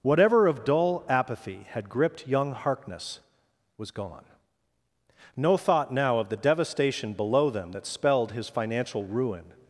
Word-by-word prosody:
Whatever 195 - +6
of 155 -5 -1
dull 170 +5 +2
apathy 115 -7 -2
had 110 -4 -9
gripped 160 +6 -1
young 135 +1 0
Harkness 130 - -6 0.6
was - - -11
gone. - - -11 1.1
No 170 +9 +3
thought 160 -8 +1
now 125 -3 +2
of 110 - -4
the 110 - -4
devastation 140 -6 0
below 130 +9 +2
them 95 -5 -8
that 100 +1 -10
spelled 130 -7 +1
his 115 -4 -7
financial 115 -2 -4
ruin. 100 -5 -5
130 Hz, 140 wpm, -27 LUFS, 110-150 Hz, 1.1 s, Whatever